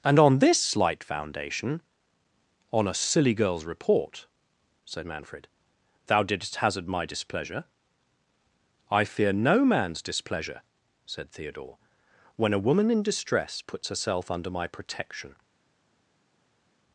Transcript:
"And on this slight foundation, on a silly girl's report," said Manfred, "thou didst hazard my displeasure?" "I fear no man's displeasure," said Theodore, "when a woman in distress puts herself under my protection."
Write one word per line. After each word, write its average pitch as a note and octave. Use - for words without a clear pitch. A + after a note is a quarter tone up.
"And C#3+
on C#3+
this D#4+
slight F2
foundation, D2+
on A2
a F2+
silly B2+
girl's F2+
report," E2
said E2
Manfred, D2+
"thou G#2+
didst G2
hazard F#2+
my F2+
displeasure?" D#2+
"I G#2+
fear G2+
no D#3+
man's G#2+
displeasure," D#2
said -
Theodore, C#2+
"when G#2+
a G2
woman F#3+
in A3
distress B2+
puts -
herself F#2
under F2
my F2
protection." -